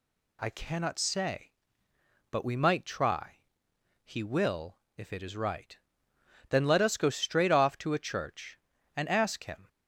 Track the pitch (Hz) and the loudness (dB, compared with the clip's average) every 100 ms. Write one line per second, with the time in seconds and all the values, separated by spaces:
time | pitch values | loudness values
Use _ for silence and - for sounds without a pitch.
0 | _ _ _ _ 113 - - 165 165 - | _ _ _ _ -10 -8 -6 -4 -4 -4
1 | - 190 185 104 - _ _ _ _ _ | -4 -2 -4 -6 -14 _ _ _ _ _
2 | _ _ _ 113 123 123 151 180 - - | _ _ _ -4 -2 2 2 2 -4 0
3 | 131 85 - _ _ _ _ _ _ _ | 0 0 -6 _ _ _ _ _ _ _
4 | _ 117 104 143 190 87 85 _ _ - | _ -6 -2 0 0 -2 -8 _ _ -16
5 | 110 95 92 104 107 85 - - _ _ | -10 -8 -8 -4 -4 -4 -12 -20 _ _
6 | _ _ _ - _ 135 143 170 214 - | _ _ _ -20 _ 2 4 4 4 2
7 | 147 - - 160 180 151 139 - 156 151 | 0 0 -2 2 4 6 4 2 -2 -2
8 | - 98 76 - - - _ _ _ - | -2 -6 -6 -12 -18 -20 _ _ _ -6
9 | 147 196 220 - - 85 98 _ | 0 2 0 -2 -10 -12 -14 _